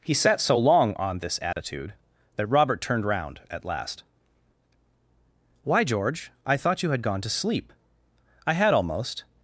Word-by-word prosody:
He 155 - -1
sat 215 +10 +5
so - - +4
long 120 -4 +5
on 95 -1 -4
this 85 0 -3
attitude, - - -6 0.4
that 105 - -3
Robert 140 +1 +3
turned 115 -4 -1
round 90 -9 -3
at - - -9
last. - - -6 1.6
"Why, - - +3
George, 115 - -3
I 135 +1 +2
thought 175 +6 0
you 175 - -1
had 135 -4 -1
gone 100 -4 -2
to 115 - -6
sleep!" - - -1 0.8
"I 160 - +4
had 210 +5 +4
almost." 85 -4 -1
120 Hz, 160 wpm, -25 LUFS, 100-150 Hz, 1.6 s, sat